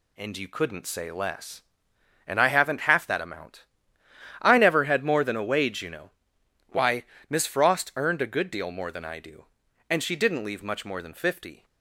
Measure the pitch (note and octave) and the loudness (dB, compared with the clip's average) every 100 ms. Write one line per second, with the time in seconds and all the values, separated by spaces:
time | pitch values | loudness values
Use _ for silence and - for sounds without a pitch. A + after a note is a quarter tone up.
0 | _ - G#2 F#2+ F#2+ - D3+ F#2 - - | _ -14 -12 -10 -12 -4 -4 -4 -8 -8
1 | E2+ F2 G2 - - - _ _ _ _ | -8 -6 -6 -6 -14 -18 _ _ _ _
2 | _ _ - G2+ B2+ C#3+ C#3+ C#3 - D#3+ | _ _ -6 2 4 4 2 0 4 2
3 | - F#2 E2 D#2+ D#2 - _ _ _ _ | 2 -4 -4 -12 -18 -20 _ _ _ _
4 | _ - - - G3 B3 G3+ D#3 C#3 C#3 | _ -20 -20 0 4 8 8 6 2 2
5 | D3 D3+ C3 A2+ G#2+ C#3+ C3+ G#2 F2 D#2 | 4 2 2 -2 0 0 0 -2 -10 -12
6 | - _ _ _ _ _ _ - B2 A#2+ | -16 _ _ _ _ _ _ 0 2 0
7 | - - - D#3 - C3+ D#3 F#3 - - | -6 -20 -4 -2 0 4 4 4 -4 -4
8 | D3+ E3+ A#2+ C3 F#3 G#2 F2+ F2+ F2 E2+ | -2 -2 -2 -2 -4 -4 -6 -6 -8 -8
9 | D#2+ D#2+ D#2+ D2+ - _ _ _ _ E3 | -10 -10 -14 -20 -20 _ _ _ _ -4
10 | - E3+ A3 D3+ G#2 G2+ G2+ G#2 G2+ F#2 | -2 0 0 0 -4 -6 -6 -6 -6 -8
11 | E2+ - F3 E3+ F2+ D2+ _ _ | -8 -4 -4 -4 -14 -18 _ _